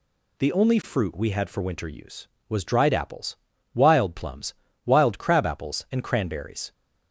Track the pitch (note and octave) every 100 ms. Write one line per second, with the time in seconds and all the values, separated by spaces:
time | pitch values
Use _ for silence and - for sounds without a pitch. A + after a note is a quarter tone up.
0 | _ _ _ _ C#3 F#3 A3+ A#3 - C#3
1 | G2 E2 A2 G2 G2 - F#2 F2 E2 -
2 | - - - _ _ G#2+ F2 A#2+ D3 F#2
3 | C#2+ - - - _ _ _ A#2 D3 D3+
4 | G2 - D2+ C2+ - _ _ _ - C3+
5 | C3+ G2+ - E3+ E2+ D2 D2+ - - C3
6 | - A#2 F2+ D#2 C#2+ - - _ _ _
7 | _